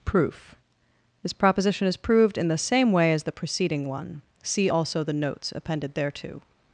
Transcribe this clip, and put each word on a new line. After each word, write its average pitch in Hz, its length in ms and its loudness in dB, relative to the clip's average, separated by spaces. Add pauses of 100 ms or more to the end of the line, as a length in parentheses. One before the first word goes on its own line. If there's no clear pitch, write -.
Proof. - 500 0 (680)
This 185 100 -4
proposition 196 540 2
is 185 100 -2
proved 226 400 4
in 170 100 -2
the 160 100 0
same 247 340 2
way 165 220 4
as 156 100 -2
the 160 80 -4
preceding 156 560 -4
one. 147 340 -10 (200)
See 190 280 0
also 160 360 0
the 151 100 -2
notes 147 420 -4
appended 143 380 -6
thereto. 143 480 -6 (320)